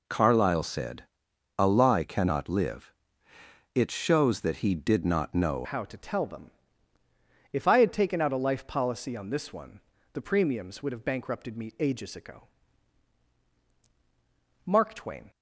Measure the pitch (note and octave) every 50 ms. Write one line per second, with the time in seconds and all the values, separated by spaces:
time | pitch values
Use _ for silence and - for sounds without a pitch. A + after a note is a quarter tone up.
0 | _ _ - - A2 A2+ A#2+ A2+ G#2 F#2 F2 E2 D#2 - - - B1 A#1 B1 -
1 | - _ _ _ _ _ _ _ _ _ _ - G2 G2 G2+ A2+ B2+ C3 A2+ F2
2 | D2+ - - - F#2 F2+ D#2 C#2+ - - F2 G2+ F2 B1 A1+ A#1 - - _ _
3 | _ _ _ _ _ _ - - - - - _ _ _ _ B2+ A#2 - - -
4 | - - E3 D#3 D3 B2+ G#2 - - F2+ D#2 - - G2+ F#2 D#2 C#2+ - G#2+ F#2
5 | D#2 F2 E2+ D#2+ D2+ - - F2 F2+ D#2+ C#2 B1+ B1+ - - B2+ G2+ - - -
6 | - - - G3+ D#3 - - - D#2+ - _ _ _ _ _ _ _ _ _ _
7 | _ _ _ _ _ _ _ _ _ _ - - - F3+ G#3+ B3+ A#3+ - - -
8 | G3+ F3+ - E3+ D#3 C#3+ C3 C3 C3 C3+ C3+ - - - - D3 B2+ B2 A#2+ -
9 | - C3 A#2+ G#2+ G2 G2 B2+ D3 - - - E2+ C#2+ B1 G2+ G#2 _ _ _ _
10 | _ _ _ C#3+ - - G3 G3+ F#3+ D3+ B2+ A2 F2+ F#2 G2 - - C#3+ B2 A2+
11 | - C#3 C3 C3 A#2+ - A#2+ - - B2 G#2+ A2+ A2+ A2 _ - D#3+ C#3 C3 A#2
12 | G#2 - - E2+ _ - - - - _ _ _ _ _ _ _ _ _ _ _
13 | _ _ _ _ _ _ _ _ _ _ _ _ _ _ _ _ _ _ _ _
14 | _ _ _ _ _ _ _ _ _ _ _ _ _ F3+ F#3+ A3 A3 - - -
15 | - - D2 B1+ - G2+ _ _